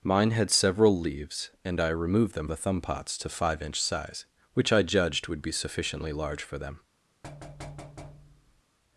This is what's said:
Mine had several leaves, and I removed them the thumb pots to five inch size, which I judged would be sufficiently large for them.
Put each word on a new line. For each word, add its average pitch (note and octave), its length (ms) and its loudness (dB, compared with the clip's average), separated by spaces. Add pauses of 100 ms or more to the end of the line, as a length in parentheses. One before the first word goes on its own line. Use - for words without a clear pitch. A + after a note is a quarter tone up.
Mine G2+ 280 4
had A2 180 2
several G2+ 480 6
leaves, D2+ 540 -6 (120)
and F2+ 160 -2
I E2 100 2
removed F2 440 2
them D#2 140 -6
the D#2+ 100 -4
thumb F#2+ 240 -2
pots C#2 380 -6
to - 100 -8
five D#2+ 320 -2
inch D2+ 200 -6
size, - 460 -6 (280)
which B2+ 180 2
I G#2+ 100 8
judged F2 440 2
would D#2 160 -6
be D#2+ 100 -6
sufficiently D#2 600 -4
large D2 300 -4
for - 160 -10
them. C#2 220 -10 (2250)